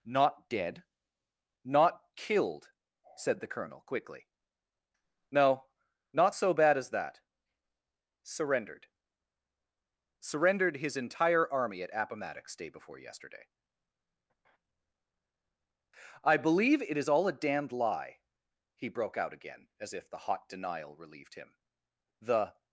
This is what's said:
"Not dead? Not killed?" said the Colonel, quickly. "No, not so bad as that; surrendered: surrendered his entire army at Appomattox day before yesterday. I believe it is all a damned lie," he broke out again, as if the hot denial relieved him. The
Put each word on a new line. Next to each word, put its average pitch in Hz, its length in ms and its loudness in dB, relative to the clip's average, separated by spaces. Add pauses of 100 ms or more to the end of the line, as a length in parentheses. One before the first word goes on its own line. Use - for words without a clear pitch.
"Not 135 460 2
dead? 101 340 -4 (800)
Not 143 380 4 (140)
killed?" 104 560 -2 (460)
said 107 220 -2
the 110 80 -10
Colonel, - 340 -10
quickly. - 440 -10 (1040)
"No, 135 380 4 (440)
not 175 240 4
so 185 200 2
bad 151 240 6
as 127 140 -6
that; 90 300 -6 (1000)
surrendered: 131 640 -4 (1300)
surrendered 180 560 0
his 135 180 -6
entire 165 560 0
army 113 320 -4
at 87 100 -10
Appomattox 104 640 -8
day 80 140 -10
before - 280 -18
yesterday. - 520 -18 (2750)
I 156 140 6
believe 196 440 4
it 151 160 -4
is 139 120 0
all 160 180 4
a 175 60 0
damned 143 400 -2
lie," 107 480 -2 (560)
he 131 100 -10
broke 110 300 -4
out 80 160 -4
again, 73 340 -18 (140)
as 104 120 -12
if 92 160 -12
the - 160 -14
hot 98 220 -4
denial 85 480 -8
relieved 76 400 -20
him. 64 220 -18 (640)
The 107 380 -2 (140)